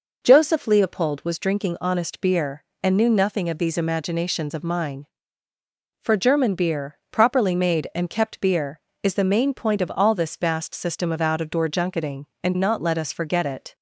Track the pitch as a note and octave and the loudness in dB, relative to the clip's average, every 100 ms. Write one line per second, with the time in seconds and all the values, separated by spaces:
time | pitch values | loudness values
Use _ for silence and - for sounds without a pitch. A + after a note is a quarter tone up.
0 | _ _ - C#4 D#4 D4+ - G#3 F#3+ - | _ _ 6 8 6 -2 2 2 2 0
1 | D#3+ D3 F3 E3 G3 G3+ F3+ E3+ F3+ F3+ | -2 -2 -4 -2 -2 -2 -2 -2 -2 -2
2 | E3+ - F#3 F#3 C#3+ C#3+ _ _ F#3 F#3+ | -4 -2 0 0 -2 -8 _ _ 0 2
3 | A#3+ G#3+ G3+ - E3+ D#3+ E3 E3 E3 E3 | 4 4 2 -2 -4 -2 -2 0 -2 -2
4 | D#3+ E3+ F3 - D3 D3+ E3 F3 D#3 C#3 | -2 -4 -2 -4 -4 -4 -4 -4 -4 -8
5 | D3 _ _ _ _ _ _ _ _ _ | -16 _ _ _ _ _ _ _ _ _
6 | - G#3+ B3 D4 A#3+ F#3 E3+ D3+ C#3 _ | 0 2 4 2 2 0 -2 -2 -8 _
7 | _ - A#3+ C4 G3+ F3+ F3+ E3 - F3 | _ 2 2 4 0 2 2 0 -2 -4
8 | F3 - A3 - F#3+ F3 C#3+ D3+ _ _ | -4 -2 -2 0 0 0 -4 -10 _ _
9 | G3 G3 F#3+ G#3 C#4 C4 A3 G#3+ - - | -2 0 0 2 0 -2 -2 0 -2 0
10 | G#3 G3+ D#3+ - E3+ E3 - - E3+ - | 0 2 -2 -2 -2 -2 -6 -6 -6 -2
11 | E3+ D#3+ D#3+ D#3+ D#3 E3 D#3+ F3 F3+ F3+ | -4 0 0 0 -2 -2 0 -2 -2 -4
12 | D3+ C#3 D3 _ F#3 F3+ F#3+ A3+ E3+ E3 | -6 -8 -14 _ -2 0 0 0 0 -2
13 | D#3 - D#3 F3 D3+ C3+ - _ | -4 -6 -2 -2 -2 -6 -12 _